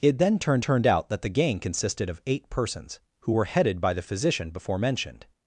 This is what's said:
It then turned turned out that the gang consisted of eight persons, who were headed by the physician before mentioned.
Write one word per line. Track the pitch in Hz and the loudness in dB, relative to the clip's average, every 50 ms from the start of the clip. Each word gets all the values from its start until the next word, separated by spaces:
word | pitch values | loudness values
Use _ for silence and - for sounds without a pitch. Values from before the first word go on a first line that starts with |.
It | - 147 139 | 4 2 4
then | 127 180 202 220 185 | 4 2 2 2 2
turned | - 156 139 127 | 2 2 2 2
turned | 113 - 139 123 117 | 2 2 2 4 4
out | 123 95 82 - _ | 4 4 4 2 _
that | 107 95 | -6 -4
the | - 107 | -4 -2
gang | 87 127 165 160 107 90 | 0 2 2 2 0 -2
consisted | - 92 87 - - 101 - - 104 90 | -4 -6 -4 -2 -4 -4 -2 -4 -4 -6
of | 82 - _ | -6 -8 _
eight | 131 135 143 _ _ | -4 -4 -4 _ _
persons, | - - 117 - - 90 - - - - _ _ _ _ | -4 -4 -2 -2 -4 -10 -14 -16 -20 -20 _ _ _ _
who | _ - | _ 0
were | 110 110 104 | 2 2 0
headed | - - 180 180 110 92 87 | 2 2 2 2 2 0 0
by | 104 95 | 0 0
the | 90 90 | 0 -2
physician | - - 104 95 123 165 160 - 90 82 | -4 -6 -6 -2 0 0 0 -2 -6 -8
before | 80 87 - - 95 92 | -10 -10 -6 -4 -2 0
mentioned. | 110 131 131 - - 76 57 53 - _ _ _ _ | 0 0 -2 -2 -6 -10 -12 -18 -20 _ _ _ _